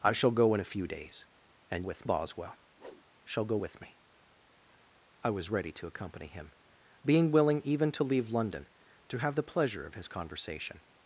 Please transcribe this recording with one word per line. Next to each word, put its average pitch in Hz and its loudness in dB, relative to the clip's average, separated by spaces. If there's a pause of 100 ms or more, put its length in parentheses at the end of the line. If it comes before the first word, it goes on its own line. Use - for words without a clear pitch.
I 107 6
shall 123 6
go 113 6
in 104 2
a 92 -6
few 92 -2
days, 78 -10 (420)
and 90 -4
with, 92 -6
Boswell, 85 -4 (680)
shall - -2
go 110 0
with 98 -6
me.' - -20 (1200)
I 120 0
was 92 -4
ready 87 -2
to - -10
accompany 82 -10
him; 78 -14 (520)
being 156 4
willing 151 6
even 147 2
to 147 0
leave 127 2
London 101 -2 (400)
to 120 -4
have 143 -2
the 147 0
pleasure 107 -2
of 82 -14
his - -8
conversation. - -8 (260)